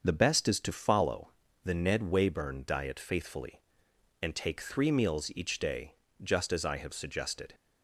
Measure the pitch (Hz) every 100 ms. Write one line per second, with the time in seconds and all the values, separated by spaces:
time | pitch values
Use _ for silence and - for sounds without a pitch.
0 | 92 80 123 156 - 104 - - - 104
1 | 76 53 - _ _ _ - 85 87 107
2 | 98 95 95 80 71 67 67 69 69 -
3 | - 90 - - 62 - _ _ _ _
4 | _ _ 85 80 85 - - - 147 143
5 | 104 78 - - 87 - 78 62 60 _
6 | _ _ 95 90 - 85 80 69 76 -
7 | 76 - 65 - - - _ _